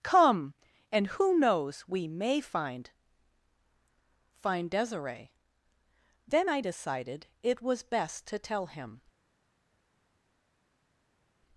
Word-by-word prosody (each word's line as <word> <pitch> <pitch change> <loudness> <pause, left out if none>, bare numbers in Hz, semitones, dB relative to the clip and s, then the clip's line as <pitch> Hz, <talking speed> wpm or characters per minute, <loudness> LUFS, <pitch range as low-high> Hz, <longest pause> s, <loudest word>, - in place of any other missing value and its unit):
Come! 235 - +7 0.4
And 215 -2 +4
who 380 - +3
knows 170 - +2
we 185 -2 -3
may 215 - 0
find 125 - -5 1.4
find 175 -4 -2
Desiree." 150 - -4 0.9
Then 335 +4 +3
I 290 -5 +2
decided 135 - -6
it 245 0 0
was 250 -1 -1
best 225 -10 -3
to 210 - -5
tell 205 -3 -4
him. 125 -7 -14
190 Hz, 95 wpm, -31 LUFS, -, 1.4 s, Come